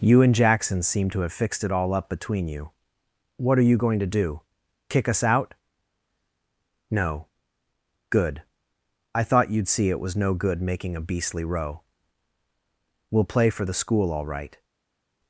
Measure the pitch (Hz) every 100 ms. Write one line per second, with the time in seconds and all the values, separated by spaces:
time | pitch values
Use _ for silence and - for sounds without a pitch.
0 | 104 123 131 113 113 110 - 92 87 107
1 | 95 98 85 - 110 - 98 92 90 95
2 | - 90 - 104 85 73 73 _ _ _
3 | _ _ _ - 127 131 120 117 117 107
4 | 95 104 87 73 _ _ _ _ _ 139
5 | - 113 117 123 - - _ _ _ _
6 | _ _ _ _ _ _ _ _ _ 107
7 | 87 76 - _ _ _ _ _ _ _
8 | _ 110 85 71 - _ _ _ _ _
9 | _ 117 117 123 92 107 98 - 98 87
10 | 92 92 98 90 98 85 92 90 92 85
11 | 80 90 - 85 82 87 76 76 _ _
12 | _ _ _ _ _ _ _ _ _ _
13 | _ 110 104 123 113 - 95 110 - 110
14 | 92 78 76 71 73 - _ _ _ _
15 | _ _